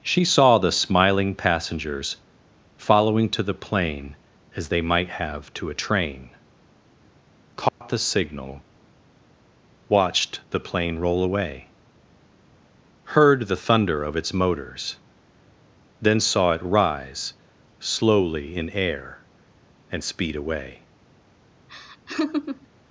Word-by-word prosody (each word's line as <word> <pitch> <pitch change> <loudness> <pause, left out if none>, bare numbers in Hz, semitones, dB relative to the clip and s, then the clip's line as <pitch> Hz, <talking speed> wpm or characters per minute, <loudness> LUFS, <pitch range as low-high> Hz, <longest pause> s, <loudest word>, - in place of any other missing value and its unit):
She 180 0 +2
saw 135 -9 +7
the 90 -5 +1
smiling 95 +1 +3
passengers 80 -5 -2 0.6
following 110 +1 +4
to 115 - -1
the 100 0 -3
plane 75 -8 -4 0.4
as - - -7
they 85 - +1
might 85 +2 +1
have 75 -5 -8
to - - -7
a - - -9
train, 70 - -2 1.3
caught - - -3
the - - -1
signal, 70 -2 -3 1.3
watched - - +2
the - - -1
plane 85 -2 -3
roll 90 +1 0
away, 90 -8 -3 1.4
heard 140 -6 +7
the 95 -2 -1
thunder 100 -10 +2
of 75 +2 -6
its 80 - -3
motors, 90 -2 -2 1.0
then 110 +1 +4
saw 95 -5 +3
it 80 - -2
rise 85 -8 0 0.5
slowly 90 -8 +1
in 85 -2 -5
air 95 -2 -4 0.7
and - - -6
speed 80 -2 -4
away. 75 -4 -7
90 Hz, 105 wpm, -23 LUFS, 75-100 Hz, 1.4 s, saw